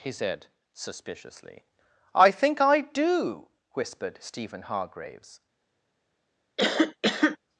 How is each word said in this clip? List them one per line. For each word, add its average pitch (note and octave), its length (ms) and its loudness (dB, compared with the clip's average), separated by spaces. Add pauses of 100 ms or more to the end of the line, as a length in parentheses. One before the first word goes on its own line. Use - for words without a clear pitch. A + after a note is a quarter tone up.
he C#3 80 -6
said, F#2 360 -6 (260)
suspiciously. - 880 -14 (520)
"I F#3+ 160 8
think C#4 320 2
I C#4+ 180 6
do," C#4 720 -2 (220)
whispered - 500 -8
Stephen G2+ 400 -12
Hargraves. F2 800 -10 (2250)